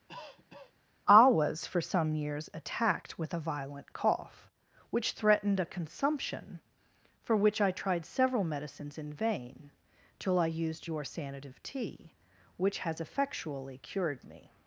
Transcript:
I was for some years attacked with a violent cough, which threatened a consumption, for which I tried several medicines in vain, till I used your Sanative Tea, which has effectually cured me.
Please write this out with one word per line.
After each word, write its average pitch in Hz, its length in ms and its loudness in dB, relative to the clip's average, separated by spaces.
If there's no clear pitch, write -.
I 214 200 10
was 156 400 2
for 170 140 0
some 156 340 0
years 151 360 -4
attacked - 640 -2
with 160 160 -4
a 170 60 -2
violent 143 560 -6
cough, - 560 -2
which 233 220 0
threatened 208 480 4
a 170 60 0
consumption, - 960 -4
for 226 140 2
which 208 260 4
I 196 80 6
tried 185 340 -2
several 254 400 2
medicines 147 540 -6
in 147 160 -8
vain, 143 560 -4
till 185 220 2
I 165 80 4
used 160 400 -2
your 156 180 -4
Sanative 139 580 -8
Tea, 180 520 -8
which 190 240 0
has 165 220 -2
effectually 139 760 -4
cured 160 440 -2
me. - 300 -20